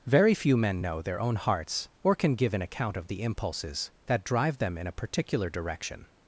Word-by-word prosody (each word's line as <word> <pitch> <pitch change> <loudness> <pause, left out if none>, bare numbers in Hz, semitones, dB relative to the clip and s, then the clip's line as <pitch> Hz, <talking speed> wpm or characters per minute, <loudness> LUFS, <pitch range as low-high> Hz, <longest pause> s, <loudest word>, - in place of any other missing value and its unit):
Very 190 - +8
few 140 -9 +4
men 100 -6 +1
know 80 -3 -3
their 90 +1 -4
own 120 0 0
hearts, 105 - -1 0.2
or 195 +1 +7
can 155 -10 +2
give 120 -3 +2
an 95 - 0
account 100 +3 -4
of 90 -2 -7
the 100 0 -6
impulses 115 -2 -3 0.2
that - - +2
drive 135 +6 +1
them 90 -6 -1
in 85 +2 -7
a 90 - -6
particular - - -2
direction. 85 -2 -6
105 Hz, 210 wpm, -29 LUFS, 90-130 Hz, 0.2 s, Very